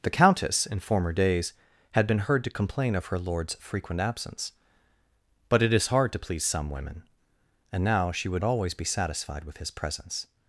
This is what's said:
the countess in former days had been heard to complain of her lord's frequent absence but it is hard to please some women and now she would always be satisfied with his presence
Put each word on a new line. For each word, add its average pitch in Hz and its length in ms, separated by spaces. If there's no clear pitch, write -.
the 110 60
countess - 560
in - 140
former 90 340
days 90 400
had 110 160
been 107 120
heard 127 240
to - 60
complain 113 460
of 90 120
her 92 120
lord's 85 360
frequent - 460
absence - 520
but 117 120
it 113 120
is 110 140
hard 127 260
to 101 60
please 82 260
some 73 240
women 71 340
and 92 120
now 95 280
she - 180
would 90 140
always 107 320
be 82 100
satisfied 76 600
with 73 140
his - 140
presence - 560